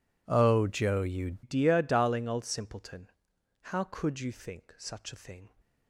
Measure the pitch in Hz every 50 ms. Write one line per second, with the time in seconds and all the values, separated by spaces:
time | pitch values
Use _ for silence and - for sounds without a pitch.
0 | _ _ _ _ _ - 120 120 117 117 113 110 107 104 - - 110 101 101 98
1 | 95 92 90 92 92 90 90 - - - - 135 139 160 165 170 160 135 127 120
2 | 120 120 120 117 117 117 117 120 117 - - - 107 101 - 98 - - - 92
3 | 95 _ _ _ _ _ _ _ _ _ _ _ _ - - 185 190 - - -
4 | - 151 139 131 127 123 120 - - - 92 85 _ - - _ - - 113 104
5 | _ - - - - - 92 90 95 101 _ _ _ _ _ _ _